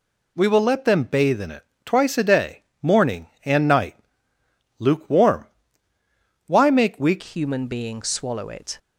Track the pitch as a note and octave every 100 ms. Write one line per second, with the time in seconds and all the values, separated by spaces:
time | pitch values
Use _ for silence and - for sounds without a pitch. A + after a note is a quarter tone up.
0 | _ _ _ D#3+ G3+ G#3+ G#3+ C4+ B3 F#3+
1 | A#2+ C#3 C#3 A2+ F2+ D2+ _ _ - B3
2 | C4+ B3+ G3+ F#3 E2+ - _ _ D3 G#3
3 | C#3 F2 E2 _ C#3+ C#3+ D3 C#3 E2+ _
4 | _ _ _ _ _ _ _ _ A#2+ D3+
5 | - D3 A3+ F2 - _ _ _ _ _
6 | _ _ _ _ - F#3 C#4+ C4 A3+ -
7 | C#3+ F#3+ - F3 C#3+ C3+ B2+ A#2+ A#2 A2+
8 | - - B2+ A2+ G#2+ A#1 - - _